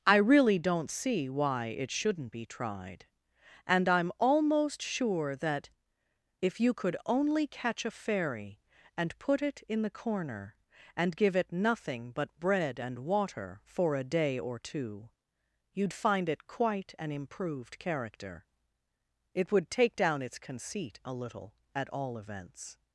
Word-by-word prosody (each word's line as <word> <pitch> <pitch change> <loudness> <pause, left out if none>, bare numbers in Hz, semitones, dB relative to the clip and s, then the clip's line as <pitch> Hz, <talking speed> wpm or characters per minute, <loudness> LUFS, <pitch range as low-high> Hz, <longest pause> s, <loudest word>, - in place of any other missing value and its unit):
I 195 - +11
really 220 0 +8
don't 175 -1 0
see 200 - -1
why 135 -4 0
it 120 +3 -5
shouldn't 160 - -1
be 115 0 -9
tried, 100 -7 -8 0.6
and 185 +1 +5
I'm 180 0 +4
almost 300 +3 +4
sure 170 - 0
that, 145 0 -3 0.7
if 185 +4 0
you 245 +1 +5
could 185 -5 -2
only 295 +5 +2
catch 235 -2 -3
a 230 - -2
Fairy, 135 - -3 0.4
and 170 -1 -2
put 280 0 +1
it 285 -1 -2
in 220 +1 -1
the 210 - -2
corner, 130 - -5 0.4
and 170 +1 0
give 205 -3 +4
it 180 -1 +2
nothing 170 - -1
but 145 +2 -4
bread 170 -8 +1
and 125 0 -6
water 140 - -2
for 165 -6 +1
a 135 - -3
day 140 -2 +1
or 120 0 -5
two, 115 -5 -8 0.6
you'd 195 -2 -1
find 195 -6 +2
it 150 - -3
quite 215 -6 -1
an 160 -1 -5
improved 145 - -7
character 115 - -6 0.9
it 185 0 -1
would 190 -6 +4
take 240 -2 +4
down 160 - +3
its 125 -2 -8
conceit 135 - -8
a 130 - -7
little, 115 -5 -9 0.2
at 135 -1 -3
all 130 -4 -5
events. 100 -5 -12
165 Hz, 150 wpm, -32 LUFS, 125-205 Hz, 0.9 s, I